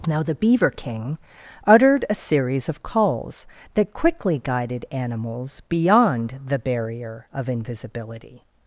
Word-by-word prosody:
Now 155 0 +1
the 160 -1 -2
beaver 230 - +4
King 120 +4 -8 0.5
uttered 265 +6 +8
a 210 - +1
series 135 -7 0
of 150 -2 -5
calls 220 -2 -1 0.3
that 210 0 +1
quickly 270 - 0
guided 125 -1 -4
animals 120 0 -6
beyond 170 - +3
the 140 +1 -1
Barrier 115 -2 -5
of 135 -2 -6
Invisibility. 115 0 -8
130 Hz, 125 wpm, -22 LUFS, 120-170 Hz, 0.5 s, uttered